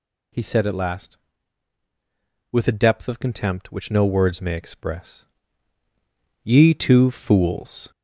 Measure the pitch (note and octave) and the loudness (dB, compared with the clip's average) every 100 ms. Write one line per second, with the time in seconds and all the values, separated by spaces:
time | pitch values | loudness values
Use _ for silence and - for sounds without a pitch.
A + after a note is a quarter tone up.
0 | _ _ _ - A2+ A2+ G2+ F#2 F2+ F2+ | _ _ _ -10 -2 -2 -2 -4 -6 -8
1 | - _ _ _ _ _ _ _ _ _ | -14 _ _ _ _ _ _ _ _ _
2 | _ _ _ _ _ A#2+ A#2 G#2+ A2+ - | _ _ _ _ _ -2 -2 0 0 0
3 | - A#2+ B2+ - G2+ F#2 - G2 - G#2 | -8 -8 -8 -4 -6 -6 -10 -14 -2 0
4 | G2+ F#2+ F#2 F2+ F2+ E2+ - - E2+ E2+ | 2 2 0 -2 -8 -8 -10 -12 -10 -10
5 | - - _ _ _ _ _ _ _ _ | -14 -20 _ _ _ _ _ _ _ _
6 | _ _ _ _ A2 B2+ D#3+ D#3 - B2+ | _ _ _ _ 2 6 6 4 4 4
7 | B2+ - - G2+ F2 F2 F#2+ - - _ | 4 -2 0 2 2 -4 -12 -20 -20 _